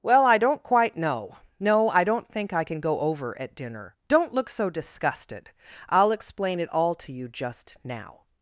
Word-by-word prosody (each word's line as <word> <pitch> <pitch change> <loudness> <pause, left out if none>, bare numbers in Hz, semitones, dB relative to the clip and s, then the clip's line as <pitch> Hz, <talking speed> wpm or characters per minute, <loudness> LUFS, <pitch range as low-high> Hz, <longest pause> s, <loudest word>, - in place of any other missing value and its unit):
"Well, 260 +3 +6
I 235 -3 +8
don't 260 +7 +1
quite 235 -2 +3
know. 155 -9 -4 0.2
No, 215 +2 +4
I 180 -2 +5
don't 225 +4 -1
think 205 -2 -6
I 165 -2 0
can 160 -1 -7
go 155 -1 -1
over 145 -5 -3
at 130 - -10
dinner. 110 - -12
Don't 310 +2 +4
look 260 +1 -1
so 215 -5 -2
disgusted. 160 -4 -5 0.4
I'll 195 +4 +6
explain 195 -4 -3
it 165 - -4
all 165 +1 +1
to 145 - -11
you 125 -1 -10
just 120 0 -7
now." - - -12
180 Hz, 195 wpm, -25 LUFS, 150-225 Hz, 0.4 s, I